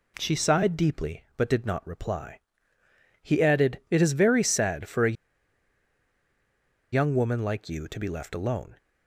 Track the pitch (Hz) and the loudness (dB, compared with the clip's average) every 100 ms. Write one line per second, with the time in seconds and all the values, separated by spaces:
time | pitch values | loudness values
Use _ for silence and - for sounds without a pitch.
0 | _ - - 156 - 156 202 160 165 - | _ -12 -4 -2 2 2 2 2 0 0
1 | 76 85 _ - 120 120 117 87 - 85 | -8 -8 _ -4 0 0 -2 -6 -6 -10
2 | - 87 71 - _ _ _ _ _ _ | -6 -6 -8 -18 _ _ _ _ _ _
3 | _ _ - 151 156 147 139 123 _ 165 | _ _ -2 2 4 4 2 0 _ 2
4 | 165 139 208 247 - - 104 80 - - | 2 4 4 4 2 0 0 -2 -6 0
5 | 117 113 _ _ _ _ _ _ _ _ | 0 0 _ _ _ _ _ _ _ _
6 | _ _ _ _ _ _ _ _ _ 131 | _ _ _ _ _ _ _ _ _ 0
7 | 147 131 117 120 107 107 - 80 78 - | 2 2 2 0 -2 -4 -6 -8 -8 -6
8 | 101 82 - 87 107 113 - - _ _ | -6 -6 -8 -6 -4 -4 -8 -20 _ _